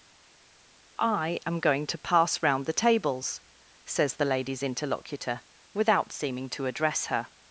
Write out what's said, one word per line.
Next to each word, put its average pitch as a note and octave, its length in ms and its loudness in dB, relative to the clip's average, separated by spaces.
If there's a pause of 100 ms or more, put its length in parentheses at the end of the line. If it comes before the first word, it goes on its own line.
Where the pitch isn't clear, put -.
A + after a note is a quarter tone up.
(1000)
"I F3 460 0
am E3+ 140 -2
going D3 280 2
to - 120 -6
pass E3+ 420 2
round C#3 240 2
the D#3+ 80 -2
tables," F3 680 0 (440)
says C#3+ 300 0
the D3 100 0
lady's C3 380 -2
interlocutor, C3 800 -4 (320)
without G3+ 360 2
seeming C3 380 -4
to C3+ 160 -6
address D3+ 420 -2
her. A#2 200 -2 (240)